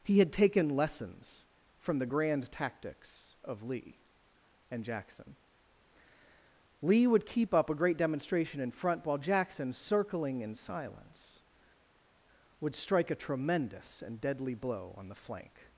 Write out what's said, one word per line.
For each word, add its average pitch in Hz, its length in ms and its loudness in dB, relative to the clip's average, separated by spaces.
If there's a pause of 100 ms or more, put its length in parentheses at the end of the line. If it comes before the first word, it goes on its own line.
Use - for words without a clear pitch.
He 202 160 6
had 175 140 6
taken 196 420 6
lessons 117 680 -4 (320)
from 151 220 0
the 127 80 0
grand 143 460 0
tactics - 920 -8
of 107 200 -8
Lee - 380 -8 (680)
and 117 120 -6
Jackson. 113 520 -10 (1500)
Lee 220 260 6
would 226 180 6
keep - 280 0
up 160 160 4
a 156 60 0
great 165 220 2
demonstration 156 640 0
in 123 100 -2
front, 170 340 -2
while 147 120 0
Jackson, 156 560 -2
circling 170 680 0
in 107 140 -6
silence, - 880 -12 (1160)
would 151 160 -2
strike 180 340 2
a 156 60 0
tremendous 143 840 -2
and 110 180 -10
deadly 135 340 -4
blow 107 420 -6
on 95 120 -14
the 98 80 -14
flank. - 600 -14